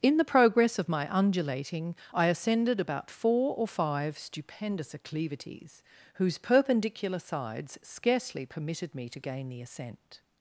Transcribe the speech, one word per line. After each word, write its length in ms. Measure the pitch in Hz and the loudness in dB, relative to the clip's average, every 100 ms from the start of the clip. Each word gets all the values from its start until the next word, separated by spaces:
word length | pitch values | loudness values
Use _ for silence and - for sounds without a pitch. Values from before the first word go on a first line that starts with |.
In 160 | 254 311 | 6 4
the 80 | |
progress 540 | 320 269 233 240 233 - | 6 8 8 6 2 0
of 100 | 170 | -2
my 180 | 156 147 | -2 0
undulating, 800 | 185 202 185 147 131 143 165 170 170 - | 2 4 2 -2 -4 -6 -6 -6 -10 -4
I 140 | 175 170 | 2 4
ascended 520 | 170 - 226 233 214 | 4 2 2 2 0
about 320 | 190 143 - | -2 -4 -8
four 460 | - 226 240 269 - | -2 2 2 0 -2
or 100 | |
five 540 | 226 - 156 143 151 147 | -4 -2 0 0 -2 -6
stupendous 760 | - - - - 214 196 143 | -12 -12 -14 -8 -6 -4 -6
acclivities, 880 | 147 - 156 160 143 - - - - _ - - | -12 -8 -4 -4 -6 -12 -16 -18 -20 _ -20 -20
whose 220 | - 185 - | 0 0 0
perpendicular 840 | - 254 269 240 208 - 196 180 | 4 4 6 2 0 -4 -6 -6
sides 600 | - 156 117 113 147 - | -6 -6 -6 -8 -10 -16
scarcely 640 | - - 233 254 - 147 | -18 -4 0 0 -2 -10
permitted 480 | 131 - 151 165 165 | -10 -8 -6 -6 -8
me 160 | 135 120 | -8 -10
to 100 | 139 | -10
gain 300 | 139 131 131 | -8 -8 -8
the 140 | 123 | -12
ascent. 580 | 120 - 120 104 _ - _ _ | -14 -12 -12 -14 _ -20 _ _